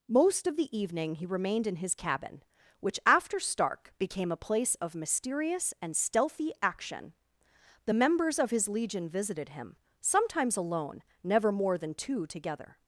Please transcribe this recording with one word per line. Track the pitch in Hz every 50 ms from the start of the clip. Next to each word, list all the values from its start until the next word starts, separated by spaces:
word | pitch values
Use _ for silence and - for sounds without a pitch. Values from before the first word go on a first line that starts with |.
| _
Most | - 226 254 320 392 370 - -
of | 359 302
the | 320 311 - -
evening | 214 202 175 170 165 160 160 160
he | 151 175
remained | 175 190 185 190 190 214 226 226
in | 214 185
his | 156 180 180 -
cabin, | - - 170 139 135 - - - 139 _ _ _ _ _ - _ _
which | - 190 - - _
after | 226 269 349 - - - 381
stark | - - - - 170 139 - - _ - _ _
became | 196 185 - 196 185 175
a | 165
place | - - - 214 220 247 226 -
of | - - 165 165
mysterious | 165 156 - - - - 254 269 294 311 320 349 370 - - - _
and | - 165 160
stealthy | - - - - 226 240 - - - 311 311 - _
action. | - 185 175 - - - 147 - - 165 - _ _ _ _ _ _ _ _ _ _ - - _ _
The | -
members | 220 226 247 302 339 339 330 320 294 320
of | 269 220
his | 233 226 196
Legion | 208 202 226 233 196 - 190 170
visited | 160 160 190 202 202 185 160 143 -
him, | 143 151 120 95 - _ _ _ _ _
sometimes | - - 320 392 466 440 - 339 262 247 -
alone, | 202 175 170 170 165 151 139 - - _ _ _ _ -
never | 180 202 226 214 214
more | 202 202 196 190 180
than | 170 165 156 151
two | - - - 277 226 165
together. | 151 - 165 147 170 147 - 120 - - _ _